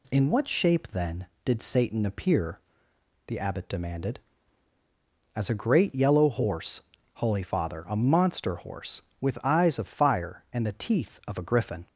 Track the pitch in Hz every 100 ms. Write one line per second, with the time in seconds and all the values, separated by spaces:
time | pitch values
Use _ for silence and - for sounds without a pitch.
0 | - 135 139 233 - - 170 170 - 95
1 | 87 87 92 _ - 117 - 127 123 110
2 | 104 - 185 139 82 - _ _ _ _
3 | _ _ - 113 98 95 - 90 87 85
4 | 92 - _ _ _ _ _ _ _ _
5 | _ _ _ - 104 107 113 147 202 131
6 | 135 147 151 123 110 82 - - _ _
7 | _ - 117 101 92 92 82 80 87 107
8 | 123 165 180 - - 82 - - - -
9 | _ _ 135 131 135 160 175 139 101 -
10 | 147 104 87 - _ 120 110 - - 208
11 | 101 - - 95 87 120 - 82 87